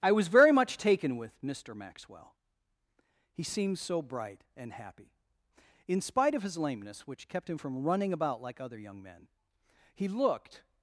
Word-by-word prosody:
I 190 - +5
was 205 -4 +3
very 280 - +10
much 260 -3 +4
taken 190 - +2
with 115 +1 -13
Mister 130 -4 -9
Maxwell. 100 -4 -18 1.0
He 170 - -9
seemed 195 +3 -2
so 170 -1 -3
bright 120 - -11
and 120 -4 -14
happy, - - -18 0.7
in 185 +1 0
spite 265 +9 +2
of 290 - -2
his 200 -4 -7
lameness, 110 -10 -7
which 135 -3 -14
kept 180 0 -8
him 165 -3 -6
from 135 -3 -8
running 185 +4 0
about 160 -6 -2
like 125 +1 -12
other 120 -3 -12
young 100 -2 -17
men. 90 -2 -22 0.7
He 195 - -4
looked 250 +8 -2
155 Hz, 170 wpm, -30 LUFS, 120-195 Hz, 1.0 s, very